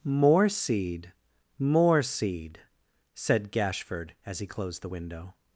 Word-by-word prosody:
'More 145 +7 +5
seed, 95 - -3 0.5
more 160 +3 +5
seed,' 90 - -5 0.5
said 105 -2 0
Gashford 95 -5 -4
as 95 -3 -7
he 100 - -7
closed 95 -2 -8
the 95 - -9
window. 85 0 -11
100 Hz, 120 wpm, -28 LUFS, 90-140 Hz, 0.5 s, More